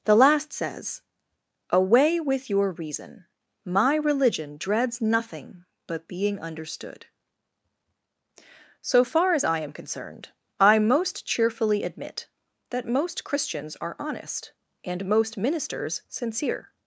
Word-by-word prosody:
The 210 - +7
last 295 +5 +6
says, - - -5 0.7
"Away 245 - +5
with 270 -4 -2
your 200 -1 +2
reason, 165 +2 -9 0.4
my 195 +8 +3
religion 275 - +1
dreads 225 +8 0
nothing 225 -5 -2 0.2
but 165 -1 -7
being 200 +2 -2
understood." 160 -1 -9 1.7
So 250 -1 +4
far 335 +8 +3
as 300 - +2
I 165 -1 +2
am 150 -2 -7
concerned - - -9 0.3
I 210 +2 +9
most 260 +12 +2
cheerfully 225 -2 +1
admit - - -7 0.4
that 250 -1 -4
most 295 +8 -1
Christians 275 - -3
are 170 0 -6
honest, 300 0 -6 0.3
and 180 +1 -5
most 220 +3 +2
ministers 280 +10 -2
sincere. 235 +2 -4
225 Hz, 115 wpm, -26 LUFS, 185-270 Hz, 1.7 s, I